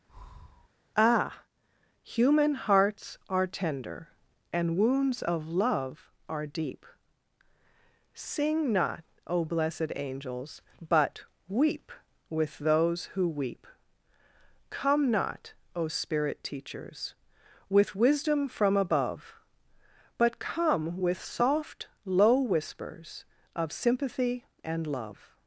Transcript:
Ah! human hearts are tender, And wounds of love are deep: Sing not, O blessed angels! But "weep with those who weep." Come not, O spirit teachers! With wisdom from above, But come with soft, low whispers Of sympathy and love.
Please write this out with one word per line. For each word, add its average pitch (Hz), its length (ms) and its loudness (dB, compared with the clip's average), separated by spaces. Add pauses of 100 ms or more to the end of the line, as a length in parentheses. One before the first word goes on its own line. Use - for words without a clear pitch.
(960)
Ah! 214 460 2 (640)
human 294 500 2
hearts 202 640 2 (100)
are 185 200 0
tender, 143 640 -6 (420)
And 170 260 0
wounds 262 440 2
of 160 260 -2
love 165 640 -2 (160)
are 151 180 -4
deep: 147 400 -6 (1300)
Sing 302 580 -2
not, 160 300 0 (240)
O 170 180 0
blessed 160 520 -2
angels! 135 680 -8 (180)
But 156 420 2 (260)
"weep 254 420 0 (400)
with 156 300 -2
those 160 460 2
who 185 220 -2
weep." 143 380 -6 (1040)
Come 277 400 0
not, - 440 -2 (200)
O 165 140 -2
spirit 151 560 -4
teachers! - 720 -10 (520)
With 202 280 4
wisdom 285 520 2
from 202 280 2
above, 151 580 0 (840)
But 240 220 2
come 185 640 -2
with 180 240 0
soft, - 640 -2 (180)
low 202 340 6
whispers 165 840 -4 (300)
Of 165 180 -2
sympathy 247 720 -2 (180)
and 165 240 -4
love. 117 480 -8 (120)